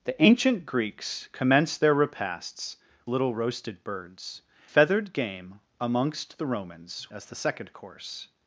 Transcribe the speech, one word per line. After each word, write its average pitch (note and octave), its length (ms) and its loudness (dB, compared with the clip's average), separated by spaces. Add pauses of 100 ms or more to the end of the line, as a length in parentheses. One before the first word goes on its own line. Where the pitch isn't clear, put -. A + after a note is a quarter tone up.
The - 180 -4
ancient A3 440 6
Greeks - 640 -6
commenced C3+ 480 4
their D3+ 140 6
repasts B2 840 -4 (300)
little B2+ 260 -2
roasted A2+ 480 -6
birds; F#2 600 -12 (260)
feathered F#3 440 4
game, G2 480 -6 (220)
amongst B2 560 -2
the D#3+ 80 -4
Romans, F2 680 -8
as G#2 160 -14
the - 80 -18
second - 380 -6
course. - 560 -16 (180)